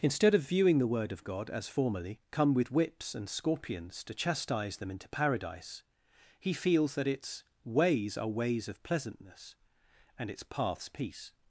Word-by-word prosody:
Instead 210 Hz, +8 st, +6 dB
of 205 Hz, -, +7 dB
viewing 175 Hz, +1 st, +5 dB
the 125 Hz, -, +4 dB
word 115 Hz, -2 st, -1 dB
of -, -, -9 dB
God, 100 Hz, +2 st, -6 dB
as 115 Hz, -2 st, -4 dB
formerly, 110 Hz, -5 st, -2 dB
come 145 Hz, -3 st, +4 dB
with 125 Hz, 0 st, +2 dB
whips 165 Hz, +3 st, 0 dB
and 105 Hz, -4 st, -7 dB
scorpions 95 Hz, -, -3 dB
to -, -, -10 dB
chastise 110 Hz, -, -1 dB
them 100 Hz, -2 st, -7 dB
into 95 Hz, 0 st, -10 dB
paradise, 145 Hz, -4 st, -2 dB, 0.6 s
he 190 Hz, -1 st, -1 dB
feels 155 Hz, -2 st, +3 dB
that 140 Hz, -2 st, -1 dB
its 135 Hz, 0 st, -3 dB, 0.2 s
"ways 120 Hz, -, +3 dB
are 110 Hz, -, -2 dB
ways 115 Hz, 0 st, -1 dB
of 105 Hz, 0 st, -10 dB
pleasantness, 110 Hz, -, -6 dB, 0.6 s
and -, -, -5 dB
its -, -, -10 dB
paths -, -, -3 dB
peace." -, -, -8 dB
125 Hz, 165 wpm, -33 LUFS, 105-155 Hz, 0.6 s, of